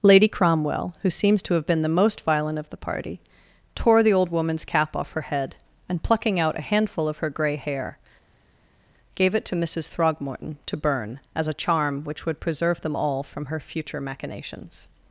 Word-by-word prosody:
Lady 200 +1 +10
Cromwell, 165 -3 +1
who 190 - +3
seems 205 +3 +4
to - - -1
have 165 -3 +1
been 165 -2 +2
the 155 - 0
most 200 +6 +3
violent 155 0 +1
of 150 0 -7
the - - -11
party, - - -6 0.5
tore 225 -1 +6
the 220 -2 +6
old 185 -2 +3
woman's 160 -1 -1
cap 155 -1 +1
off - - -4
her 160 - -3
head, 140 -2 -4 0.3
and 180 -2 -3
plucking 220 -4 +2
out 160 -1 +1
a - - -5
handful 210 -4 0
of 155 0 -3
her 155 - -2
grey 150 0 -1
hair, 140 -2 -5 1.2
gave 185 0 +3
it 220 - +1
to - - 0
Missus 165 -2 0
Throgmorton 155 -2 -2
to - - -3
burn, 135 -5 -2 0.2
as 160 -1 -1
a 155 - -1
charm 150 -3 0
which 150 +2 -8
would 160 -2 -2
preserve 170 +1 0
them 155 -2 -3
all 140 -2 -1
from 145 0 -9
her 160 +2 -4
future 155 0 -7
machinations. 135 0 -9
160 Hz, 195 wpm, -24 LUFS, 150-180 Hz, 1.2 s, Lady